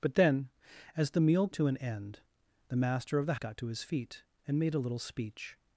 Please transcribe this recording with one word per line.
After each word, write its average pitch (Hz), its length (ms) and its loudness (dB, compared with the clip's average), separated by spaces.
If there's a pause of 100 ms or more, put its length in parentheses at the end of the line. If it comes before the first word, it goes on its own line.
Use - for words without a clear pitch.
But 143 140 -2
then, 139 340 6 (460)
as 156 160 0
the 175 80 2
meal 175 320 6
to 151 160 0
an 131 100 0
end, 107 420 -8 (500)
the 123 80 -2
master 127 420 0
of 143 80 -2
the 151 140 -4
got 110 220 -10
to 117 80 -6
his 113 160 -8
feet - 400 -8 (240)
and 143 120 0
made 160 160 0
a 151 40 0
little 120 220 -4
speech. - 560 -10 (200)